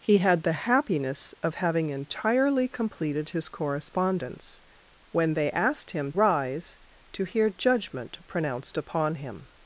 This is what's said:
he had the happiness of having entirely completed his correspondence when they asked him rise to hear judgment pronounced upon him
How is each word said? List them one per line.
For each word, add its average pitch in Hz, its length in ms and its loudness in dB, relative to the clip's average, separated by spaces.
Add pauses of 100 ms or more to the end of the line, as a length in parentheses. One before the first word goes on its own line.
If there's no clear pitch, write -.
he 208 140 6
had 180 240 6
the 170 120 2
happiness 156 880 0
of 160 120 0
having 165 340 2
entirely 254 760 2
completed 156 640 -2
his 160 200 -4
correspondence 156 1080 -4 (520)
when 160 240 2
they 151 160 0
asked 226 400 -2
him 143 200 -4
rise 160 640 0 (360)
to 196 100 -2
hear 214 260 2
judgment 196 800 -2
pronounced 143 500 -2
upon 156 380 -2
him 131 320 -10 (180)